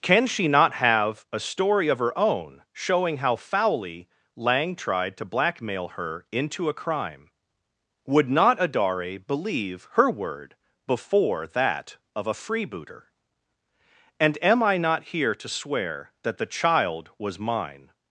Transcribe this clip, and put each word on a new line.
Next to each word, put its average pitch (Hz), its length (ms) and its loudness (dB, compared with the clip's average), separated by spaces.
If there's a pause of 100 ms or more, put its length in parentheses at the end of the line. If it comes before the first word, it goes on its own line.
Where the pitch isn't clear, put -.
Can 214 240 4
she 208 220 -2
not 147 260 6
have 110 580 2
a 113 80 -4
story 190 480 0
of 135 120 2
her 120 180 0
own 95 460 -2 (100)
showing 180 440 0
how 127 180 2
foully 113 720 -2 (280)
Lang 131 400 0
tried 92 420 -2
to 110 80 -8
blackmail 107 640 -4
her 85 420 -8
into 151 380 -4
a 147 40 -4
crime? 90 560 -6 (800)
Would 139 200 4
not 175 320 4
Adare 95 600 0
believe 131 720 -4
her 262 180 4
word 80 460 -6 (320)
before 120 580 0
that 92 520 -2 (180)
of 104 100 -4
a 107 80 -2
freebooter? 131 680 -8 (1160)
And 151 220 4
am 220 220 4
I 202 140 2
not 160 280 0
here 127 300 0
to - 120 -14
swear 90 640 -6 (120)
that 113 160 -4
the 117 80 -2
child 101 720 0
was 101 180 -4
mine?" 90 540 -6 (200)